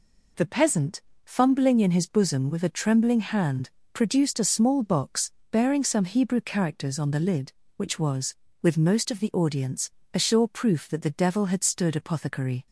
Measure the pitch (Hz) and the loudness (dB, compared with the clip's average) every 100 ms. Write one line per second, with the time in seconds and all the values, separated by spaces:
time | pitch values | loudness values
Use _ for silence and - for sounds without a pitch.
0 | _ _ _ - 170 - 311 170 143 - | _ _ _ -4 -2 2 2 2 -2 -6
1 | _ - - - 254 269 262 240 190 175 | _ -20 -8 2 4 4 4 4 4 2
2 | 170 214 185 135 135 165 175 - 214 226 | 2 0 0 0 -2 -2 -4 -2 2 2
3 | 233 240 196 214 156 131 127 _ _ - | 4 0 0 -2 0 -2 -6 _ _ -4
4 | 226 269 277 - 202 - 233 277 220 160 | 0 2 0 0 -2 2 2 2 0 0
5 | 127 - - - - 220 247 285 254 220 | 0 -6 -8 -10 -4 0 2 0 0 -2
6 | 180 226 254 247 - 202 165 - 139 139 | 0 0 0 -2 -2 -2 -2 -4 -6 -2
7 | 143 147 180 160 135 _ - - 196 - | -2 0 0 -2 -4 _ -20 -10 -8 -2
8 | 156 135 135 - - _ 175 160 160 220 | -2 -2 -6 -12 -20 _ 0 2 2 2
9 | - 208 214 190 160 143 131 131 - - | -2 -4 -4 -2 -2 -2 -6 -6 -10 -12
10 | - 180 - 226 233 - 233 156 - 156 | -8 -4 0 2 0 0 0 0 -2 -4
11 | 160 - 180 208 196 190 - - 170 151 | -4 0 0 0 -2 0 -2 -2 -2 -2
12 | - 160 143 - 131 127 - | -6 -6 -6 -6 -4 -4 -8